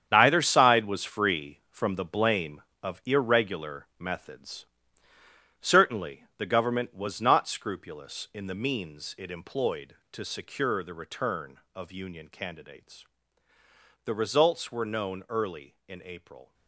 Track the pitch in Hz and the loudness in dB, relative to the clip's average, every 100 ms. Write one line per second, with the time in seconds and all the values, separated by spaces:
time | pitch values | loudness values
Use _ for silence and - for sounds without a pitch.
0 | _ 107 127 170 143 147 127 117 104 98 | _ 6 8 6 4 8 8 8 2 -6
1 | - - 101 82 73 - _ - 107 92 | -6 0 0 0 -6 -18 _ -4 -4 -2
2 | 87 104 110 104 80 73 _ _ 92 87 | -6 0 2 2 -4 -12 _ _ -10 -10
3 | 127 139 117 120 104 90 78 71 - _ | 0 0 4 2 2 -6 -8 -12 -16 _
4 | 90 87 - 65 67 - - _ _ _ | -6 -6 -8 -18 -16 -18 -18 _ _ _
5 | _ _ - _ _ _ - 180 190 110 | _ _ -20 _ _ _ 4 6 6 0
6 | 80 69 _ _ 98 117 117 120 120 95 | -6 -10 _ _ 0 2 2 -2 -4 -6
7 | 101 - 117 147 - - 110 92 90 76 | -8 0 4 4 2 -8 -6 -8 -10 -16
8 | 69 - - 107 95 95 131 127 85 73 | -14 -14 -12 -10 -8 -6 -4 -4 -8 -12
9 | - - 92 87 - 135 120 78 69 - | -14 -12 -12 -12 -8 -2 -2 -2 -12 -20
10 | _ - 101 - - - 135 104 87 82 | _ -14 -10 -10 -12 -4 0 0 -4 -12
11 | 80 - 123 87 69 67 _ 95 85 92 | -12 -4 -4 -4 -8 -18 _ -16 -14 -10
12 | 95 82 78 - 95 80 73 69 _ - | -10 -12 -16 -10 -10 -10 -18 -20 _ -20
13 | _ _ _ _ _ _ _ _ _ _ | _ _ _ _ _ _ _ _ _ _
14 | - 107 104 139 165 165 - 120 110 110 | -8 -4 2 6 4 4 -8 -6 -4 -2
15 | 98 92 - 113 104 80 69 _ _ 90 | -4 -6 -4 -4 -2 -6 -16 _ _ -14
16 | 90 87 _ 67 65 _ | -14 -16 _ -20 -20 _